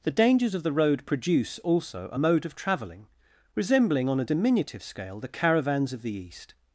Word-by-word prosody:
The - - -1
dangers 235 -1 +4
of 180 -3 -4
the 165 - -1
road 150 -3 +2
produce, 150 +4 -1
also, 165 - -2
a 125 - -6
mode 160 +2 +2
of 160 - -8
travelling, 105 - -5 0.5
resembling, 205 - +2
on 135 0 0
a 130 - -2
diminutive 155 - 0
scale, 95 +1 -11
the 130 - -9
caravans 145 -5 +1
of 120 - -10
the 115 -3 -6
East. 90 -3 -14
150 Hz, 185 wpm, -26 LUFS, 125-175 Hz, 0.5 s, dangers